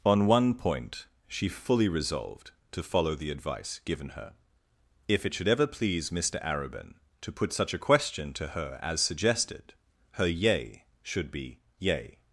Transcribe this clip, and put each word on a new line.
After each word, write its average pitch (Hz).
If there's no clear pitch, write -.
On 101
one 123
point 69
she -
fully 113
resolved 73
to 92
follow 80
the 73
advice 71
given 73
her. -
If 104
it 85
should 92
ever 120
please 92
Mister 87
Arabin 69
to -
put -
such -
a -
question 78
to 76
her 73
as 80
suggested, -
her 92
'yea' 85
should 73
be 65
'yea'. 80